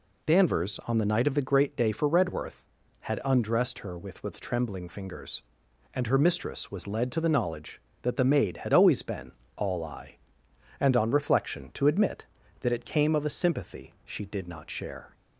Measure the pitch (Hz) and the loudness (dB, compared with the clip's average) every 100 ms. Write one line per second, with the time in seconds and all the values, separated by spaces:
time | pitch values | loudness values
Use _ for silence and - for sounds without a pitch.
0 | _ _ - 175 165 87 92 - - 113 | _ _ 2 4 4 2 0 -2 0 0
1 | 104 107 131 139 131 139 139 - 113 107 | 2 2 2 0 2 2 2 2 0 2
2 | 147 170 185 90 76 - _ _ _ _ | 2 2 2 -2 -6 -10 _ _ _ _
3 | - 107 135 131 110 117 123 - 98 87 | -6 -4 2 2 2 0 0 -4 -8 -8
4 | 95 - 101 - - 120 120 95 87 - | -10 -8 -10 -8 -4 -2 -2 -4 -8 -8
5 | 95 78 67 - _ _ _ _ _ - | -8 -8 -10 -12 _ _ _ _ _ -6
6 | 113 135 160 - 73 65 - 95 - 107 | 0 4 4 2 -4 -8 -8 -8 -4 -2
7 | 127 160 160 147 90 80 76 - _ _ | -2 0 2 2 0 -6 -12 -18 _ _
8 | 123 - 127 147 101 - 120 143 196 127 | -4 0 4 4 2 -2 2 6 6 4
9 | - 92 65 - _ - 101 90 78 67 | -2 -8 -8 -18 _ -6 -2 -2 -4 -10
10 | - - _ _ _ _ _ - 143 123 | -14 -20 _ _ _ _ _ 0 2 4
11 | 113 139 - 120 - - 67 - 139 165 | 2 0 2 0 0 -12 -12 0 2 4
12 | 214 - - _ _ _ 123 117 - 151 | 0 -2 -16 _ _ _ -2 -2 0 2
13 | 151 156 147 - 180 143 90 69 67 _ | 2 2 0 0 0 0 -8 -14 -14 _
14 | - - 101 98 87 80 - - 82 69 | -14 -10 -6 -6 -6 -12 -10 -8 -8 -10
15 | - _ _ | -14 _ _